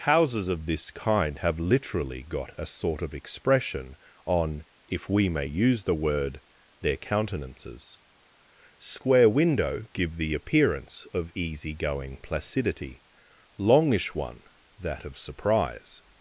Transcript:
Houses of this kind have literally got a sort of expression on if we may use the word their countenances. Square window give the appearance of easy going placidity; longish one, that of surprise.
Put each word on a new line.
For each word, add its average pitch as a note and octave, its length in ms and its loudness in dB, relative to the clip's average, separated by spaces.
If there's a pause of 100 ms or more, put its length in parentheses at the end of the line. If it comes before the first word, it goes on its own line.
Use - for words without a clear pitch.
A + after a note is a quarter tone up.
Houses C#3 440 2
of E2+ 160 -2
this D#2+ 260 -2
kind F2 500 0
have E2 200 0
literally E2 600 0
got C#2 360 -8
a D2+ 60 -4
sort D#2+ 380 -4
of D2+ 100 -6
expression - 840 -2 (280)
on D#2+ 400 0 (240)
if - 220 -4
we G2+ 180 4
may D#2+ 160 0
use G#2 400 2
the F2 120 2
word D2 460 0 (420)
their C#2+ 140 0
countenances. C#2 1000 -6 (800)
Square B2+ 520 6
window G#2+ 640 2
give E2 220 -2
the D#2+ 200 -2
appearance E2+ 760 0
of E2+ 200 -2
easy D#2+ 400 -4
going C#2 480 -4
placidity; D#2+ 840 -4 (520)
longish B2 560 4
one, C2 300 -6 (360)
that D#2 240 -6
of C#2+ 140 -10
surprise. D2+ 880 -2 (180)